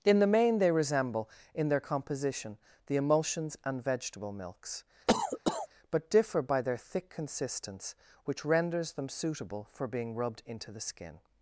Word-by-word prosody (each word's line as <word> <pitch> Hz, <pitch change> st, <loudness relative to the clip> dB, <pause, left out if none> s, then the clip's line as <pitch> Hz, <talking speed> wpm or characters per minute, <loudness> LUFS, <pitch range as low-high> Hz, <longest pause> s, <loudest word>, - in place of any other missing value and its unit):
In 205 Hz, 0 st, +8 dB
the 205 Hz, 0 st, +7 dB
main 225 Hz, +2 st, +6 dB
they 185 Hz, -4 st, +6 dB
resemble 135 Hz, -8 st, +1 dB, 0.2 s
in 155 Hz, -1 st, 0 dB
their 145 Hz, -1 st, +4 dB
composition 140 Hz, -6 st, -3 dB, 0.3 s
the 140 Hz, -, +2 dB
emulsions 155 Hz, +2 st, +2 dB
and 130 Hz, -2 st, -3 dB
vegetable 120 Hz, -6 st, -3 dB
milks, 95 Hz, -3 st, -9 dB, 1.1 s
but 160 Hz, 0 st, 0 dB
differ 215 Hz, -5 st, +5 dB
by 135 Hz, 0 st, +2 dB
their 125 Hz, -1 st, -1 dB
thick 185 Hz, -, -6 dB
consistence 130 Hz, -, -5 dB, 0.3 s
which 140 Hz, +1 st, -4 dB
renders 165 Hz, +1 st, +2 dB
them 140 Hz, -4 st, -5 dB
suitable 130 Hz, -10 st, -5 dB
for 135 Hz, -, -5 dB
being 115 Hz, -1 st, -4 dB
rubbed 120 Hz, -1 st, -3 dB
into 115 Hz, -1 st, -10 dB
the 110 Hz, +1 st, -12 dB
skin. -, -, -8 dB
140 Hz, 150 wpm, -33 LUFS, 120-160 Hz, 1.1 s, In